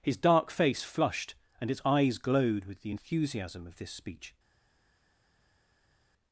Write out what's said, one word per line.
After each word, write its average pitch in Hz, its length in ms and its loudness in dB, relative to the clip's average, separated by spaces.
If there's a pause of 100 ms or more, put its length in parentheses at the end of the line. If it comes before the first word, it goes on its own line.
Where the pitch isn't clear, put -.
His 135 160 -2
dark 170 320 4
face 143 340 2
flushed - 520 -2 (240)
and 113 100 -2
its 131 160 -4
eyes 139 320 4
glowed 123 480 0
with 98 160 -12
the 104 100 -6
enthusiasm 104 760 -4
of 85 80 -18
this - 160 -12
speech. - 420 -14 (2000)